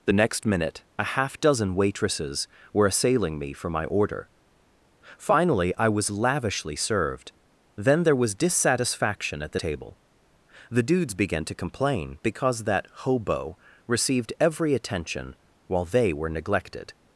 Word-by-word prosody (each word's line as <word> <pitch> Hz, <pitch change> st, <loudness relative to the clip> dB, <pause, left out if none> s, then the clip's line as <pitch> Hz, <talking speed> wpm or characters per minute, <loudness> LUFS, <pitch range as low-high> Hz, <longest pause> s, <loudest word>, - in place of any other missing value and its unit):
The -, -, +5 dB
next 110 Hz, +3 st, +3 dB
minute 95 Hz, -7 st, -1 dB
a -, -, 0 dB
half 135 Hz, 0 st, -1 dB
dozen 110 Hz, -, +3 dB
waitresses 100 Hz, -7 st, -1 dB, 0.2 s
were 105 Hz, 0 st, +5 dB
assailing 100 Hz, -5 st, +2 dB
me 70 Hz, -1 st, -7 dB
for 80 Hz, +6 st, -8 dB
my 80 Hz, -1 st, -3 dB
order. 100 Hz, +3 st, -1 dB, 0.9 s
Finally 90 Hz, +1 st, +3 dB
I 115 Hz, 0 st, +3 dB
was 105 Hz, -1 st, +1 dB
lavishly 105 Hz, -, -1 dB
served; 65 Hz, -, -1 dB, 0.4 s
then 140 Hz, +11 st, +4 dB
there 155 Hz, -4 st, +6 dB
was 120 Hz, -5 st, +1 dB
dissatisfaction 125 Hz, -, +1 dB
at 75 Hz, -, -8 dB
the -, -, -2 dB
table. -, -, -7 dB, 0.7 s
The 120 Hz, 0 st, +2 dB
dudes 170 Hz, -, +1 dB
began 85 Hz, -5 st, -1 dB
to -, -, -8 dB
complain 90 Hz, -, -3 dB
because 120 Hz, 0 st, -1 dB
that -, -, 0 dB, 0.2 s
"hobo" 130 Hz, -5 st, -2 dB, 0.3 s
received 120 Hz, 0 st, +1 dB
every 160 Hz, -2 st, +2 dB
attention 80 Hz, -, -4 dB, 0.3 s
while 90 Hz, -1 st, -1 dB
they 105 Hz, +3 st, +2 dB
were 80 Hz, +2 st, -4 dB
neglected. 80 Hz, -1 st, -4 dB
105 Hz, 140 wpm, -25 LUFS, 85-130 Hz, 0.9 s, there